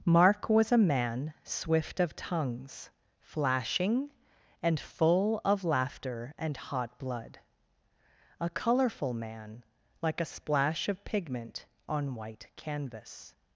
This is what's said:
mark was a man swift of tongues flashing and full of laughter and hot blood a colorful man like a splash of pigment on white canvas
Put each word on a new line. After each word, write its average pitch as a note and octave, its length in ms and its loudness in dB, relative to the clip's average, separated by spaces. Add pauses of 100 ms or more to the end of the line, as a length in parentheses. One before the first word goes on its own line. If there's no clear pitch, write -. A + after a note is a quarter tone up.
mark F3 440 6
was A3 220 4
a A#3+ 80 6
man C3+ 540 2 (100)
swift - 560 -2
of F3 160 0
tongues C3+ 760 -4 (300)
flashing E3 880 0 (540)
and E3 160 2
full F#3+ 680 2
of G3 180 2
laughter C3 760 -2
and D3+ 180 -2
hot B2 400 -6
blood B2+ 400 -8 (1000)
a E3+ 100 -2
colorful A#3 640 0
man A2 500 -8 (380)
like D#3+ 180 0
a E3 60 0
splash D3 640 0
of F#3+ 160 -6
pigment C3 600 -6 (200)
on C#3+ 280 -2
white A2 400 -10
canvas C#3+ 800 -8 (200)